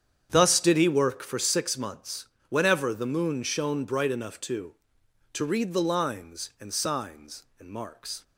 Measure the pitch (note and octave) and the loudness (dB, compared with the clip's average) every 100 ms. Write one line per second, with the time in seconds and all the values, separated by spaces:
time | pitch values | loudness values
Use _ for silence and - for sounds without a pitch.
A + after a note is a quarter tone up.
0 | _ _ _ D#3 F3+ - F3 D#3+ F3 C#3 | _ _ _ 6 6 6 4 6 4 4
1 | C3+ - - B2 - F3 - C3 A2 E2+ | 2 0 -6 -4 0 0 -2 -6 -6 -8
2 | - - - _ _ C#3 F#3+ F3 C3+ G#2+ | -12 -12 -12 _ _ 2 4 2 0 -2
3 | B2 D3+ E3+ C#3 A#2+ - D3 D3 A#2+ C3+ | -2 0 0 -2 -2 -2 -2 -2 -2 0
4 | C#3 B2 A2 - - A#2+ E2+ _ _ _ | 0 -2 -6 -10 -6 -4 -6 _ _ _
5 | _ _ _ - D3 G#3+ G#3+ F3 E3 F3 | _ _ _ -6 -2 0 0 0 0 0
6 | D#3 G2+ E2+ E2 - _ G#2 - D#3+ C#3+ | 0 -4 -12 -14 -14 _ -8 -4 -2 -4
7 | G2+ D2+ D2+ - _ _ F2+ G#2+ G2+ D#2 | -6 -14 -18 -18 _ _ -14 -12 -12 -14
8 | - - _ | -12 -12 _